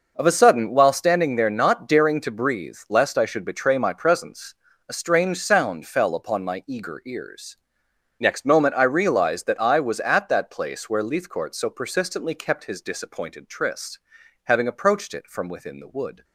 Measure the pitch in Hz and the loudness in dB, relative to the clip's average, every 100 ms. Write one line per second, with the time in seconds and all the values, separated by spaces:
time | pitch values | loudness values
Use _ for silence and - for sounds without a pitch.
0 | _ - 151 160 240 123 110 127 139 135 | _ 0 2 6 6 6 2 6 6 6
1 | 175 175 156 120 110 107 147 - 123 151 | 2 2 2 2 0 2 0 0 2 4
2 | 156 151 143 107 131 113 71 55 - 110 | 4 0 -6 -4 -2 -2 -8 -16 0 2
3 | 143 - 113 113 92 92 135 135 104 87 | 2 0 -2 -2 -8 -2 0 0 -2 0
4 | 160 175 80 - - _ _ _ - - | 0 0 -2 -18 -20 _ _ _ -14 -12
5 | - 170 185 180 - 202 123 82 - 135 | 0 2 2 -4 2 2 2 -8 -6 0
6 | 101 82 - 104 92 92 - 123 85 76 | 0 -2 -4 -4 -4 -8 -10 -12 -10 -12
7 | 127 117 55 50 - - _ _ _ _ | -10 -12 -12 -18 -20 -20 _ _ _ _
8 | _ _ 107 - 131 156 143 127 131 156 | _ _ 0 0 4 4 4 2 2 2
9 | 196 113 85 87 - 107 113 151 127 107 | 2 2 2 0 -2 0 2 2 0 -4
10 | 117 175 202 113 90 - 78 67 - 107 | 0 -2 0 -2 -2 -8 -8 -8 -4 -4
11 | 107 165 175 - 76 - 117 - 123 - | -2 -6 -6 -8 -8 -6 -8 -6 -6 -4
12 | 180 185 151 151 - - - 92 - 90 | -4 -6 -8 -8 -6 -6 -6 -10 -10 -10
13 | - - 82 73 69 - 139 - - - | -10 -10 -10 -12 -20 -6 -6 -6 -14 -16
14 | _ - _ _ - 120 120 - 202 202 | _ -20 _ _ 0 2 2 0 0 0
15 | - - _ - 87 87 - 69 71 135 | -6 -14 _ -8 -8 -10 -12 -14 -12 -8
16 | 107 - _ | -8 -10 _